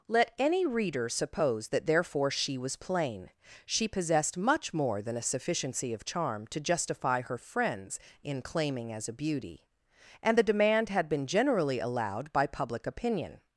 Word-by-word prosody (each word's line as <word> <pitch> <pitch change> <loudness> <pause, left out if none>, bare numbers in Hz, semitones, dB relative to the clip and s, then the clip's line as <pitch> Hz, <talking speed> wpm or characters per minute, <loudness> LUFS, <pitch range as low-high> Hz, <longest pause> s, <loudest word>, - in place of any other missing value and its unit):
Let 230 +1 +4
any 340 +8 +3
reader 185 - -1
suppose 115 -5 0
that - - 0
therefore 155 -4 +2
she 135 0 0
was 130 +1 -4
plain. 140 - -3 0.4
She 225 - +2
possessed 170 -5 +1
much 280 - +2
more 130 -10 0
than 115 +3 -5
a 120 - -4
sufficiency 130 -1 -1
of 100 -4 -9
charm 110 - -3
to 160 - -5
justify 150 -5 +1
her 125 0 -6
friends 115 - -3 0.2
in 140 -3 -6
claiming 130 -7 -3
as 110 +1 -6
a - - -6
beauty, 135 - -5 0.6
and 225 +2 +4
the 235 - +9
demand 220 +1 +4
had 180 -5 +1
been 145 -3 -1
generally 180 - +3
allowed 120 +4 -3
by 140 -1 +4
public 120 -5 -6
opinion. 230 - -3
150 Hz, 165 wpm, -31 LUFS, 120-195 Hz, 0.6 s, the